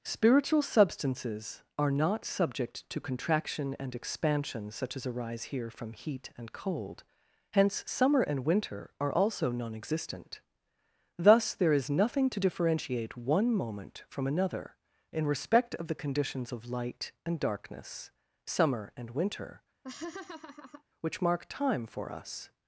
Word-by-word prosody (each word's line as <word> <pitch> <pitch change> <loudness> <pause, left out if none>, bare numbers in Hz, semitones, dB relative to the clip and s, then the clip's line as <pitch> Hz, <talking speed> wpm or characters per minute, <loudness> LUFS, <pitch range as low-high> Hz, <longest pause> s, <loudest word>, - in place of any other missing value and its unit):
Spiritual 280 +6 +5
substances 130 - +2 0.2
are 145 -1 +3
not 155 +10 +1
subject 140 -9 -2
to - - -3
contraction 140 +1 -1
and 130 -2 -6
expansion 130 -4 -2
such 125 +4 -5
as 135 - -6
arise 120 -2 -4
here 125 -4 -5
from 115 0 -10
heat 130 +1 -8
and 115 -2 -11
cold, 190 - -5 0.5
hence 195 0 +4
summer 265 +1 +4
and 145 - -1
winter 160 - 0
are 145 0 0
also 195 - +2
non 120 -2 -4
existent. 155 +9 -6 0.8
Thus 215 +4 +8
there 175 -5 +3
is 145 -1 +2
nothing 245 - +3
to 210 - -4
differentiate 160 - 0
one 170 - +2
moment 110 - -4
from 135 -1 -4
another 180 +7 -2 0.3
in 155 -2 -1
respect 230 - +3
of 170 -1 -8
the 160 - -1
conditions 135 -3 -3
of 120 +1 -9
light 125 0 -4
and 170 0 -1
darkness, 105 -7 -5 0.4
summer 120 -10 +1
and 120 -1 -10
winter, 170 +12 -4 1.4
which 160 +3 -4
mark 175 -1 +1
time 265 - 0
for - - -8
us. - - -9
145 Hz, 140 wpm, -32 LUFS, 120-185 Hz, 1.4 s, Thus